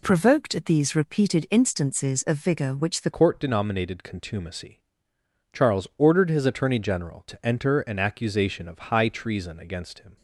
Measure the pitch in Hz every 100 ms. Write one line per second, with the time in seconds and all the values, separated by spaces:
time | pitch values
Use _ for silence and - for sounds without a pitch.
0 | - 180 220 302 - 180 - 156 143 156
1 | 147 - 202 165 - 220 254 - 139 -
2 | 135 135 - 147 185 156 135 135 165 -
3 | 170 - 165 - 143 110 101 95 90 90
4 | - 92 - 107 85 - - _ _ _
5 | _ _ _ _ _ - 127 98 - -
6 | 151 175 180 156 131 - 135 123 104 92
7 | 87 - - - 120 123 135 143 120 101
8 | 101 - 113 101 98 - 85 90 - 113
9 | 113 - 117 104 87 80 - 90 85 -
10 | - _